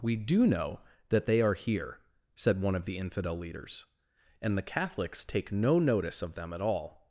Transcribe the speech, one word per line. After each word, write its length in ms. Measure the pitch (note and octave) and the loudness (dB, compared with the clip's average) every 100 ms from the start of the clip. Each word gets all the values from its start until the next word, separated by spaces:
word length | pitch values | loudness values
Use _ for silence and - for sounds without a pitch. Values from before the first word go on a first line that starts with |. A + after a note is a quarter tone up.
"We 140 | A#2 | -2
do 300 | A2+ G#2+ F#3+ A#3+ | -2 2 4 6
know 340 | F2+ D2+ - - _ _ | 4 0 -6 -18 _ _
that 160 | A2 | 2
they 160 | - A2+ | 4 4
are 120 | A2 | 4
here," 460 | F#2+ - G2+ C#2+ - _ _ _ | 2 0 -2 -4 -14 _ _ _
said 260 | - A#2 F#2+ | 0 2 2
one 140 | G2 | 2
of 100 | F#2 | 0
the 120 | F2+ F#2 | -2 -6
infidel 400 | F#2 - E2+ E2+ | -6 -4 -4 -6
leaders, 480 | E2+ D#2+ - - - _ _ _ _ _ | -8 -12 -12 -14 -16 _ _ _ _ _
and 160 | A2 G2 | -2 -2
the 40 | |
Catholics 640 | - - F3+ - F#2 - | -2 -4 -4 -4 -6 -6
take 280 | - G#2 - | -4 -4 -2
no 280 | G2+ A#2 E3+ | 0 4 4
notice 420 | D3+ G#2+ E2+ - | 4 2 0 -4
of 140 | F2+ | -6
them 160 | E2+ E2+ | -8 -10
at 80 | E2+ | -4
all. 380 | G#2 F#2 D2+ - _ | -2 -2 -6 -16 _